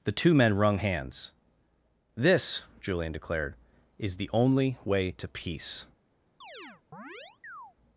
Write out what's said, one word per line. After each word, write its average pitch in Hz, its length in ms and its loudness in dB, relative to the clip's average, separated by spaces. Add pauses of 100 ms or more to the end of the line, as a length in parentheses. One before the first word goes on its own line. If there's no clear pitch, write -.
The 107 80 -2
two 170 220 4
men 117 220 6
wrung 104 240 4
hands. 82 560 -4 (800)
"This," 151 480 2 (180)
Julian 85 320 -4
declared, 78 420 -4 (440)
"is 92 180 -6
the 95 160 -6
only 131 520 2
way 95 280 0
to - 140 -10
Peace." - 600 -4 (2000)